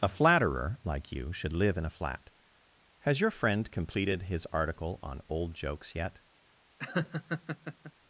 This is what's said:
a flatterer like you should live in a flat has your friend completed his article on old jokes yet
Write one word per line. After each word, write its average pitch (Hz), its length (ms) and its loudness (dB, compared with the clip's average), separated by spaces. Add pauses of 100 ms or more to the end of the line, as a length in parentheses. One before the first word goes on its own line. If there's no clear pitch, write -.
a 98 60 2
flatterer 110 720 4
like 71 280 -2
you 67 200 -6
should 80 220 -2
live 90 240 4
in 80 80 -2
a 78 40 -2
flat - 420 -6 (680)
has 143 200 2
your 220 80 4
friend 110 400 2
completed 95 540 0
his 90 240 -2
article 80 560 -2
on 67 260 -8
old 82 240 -2
jokes 73 400 -6
yet 85 280 -6 (1900)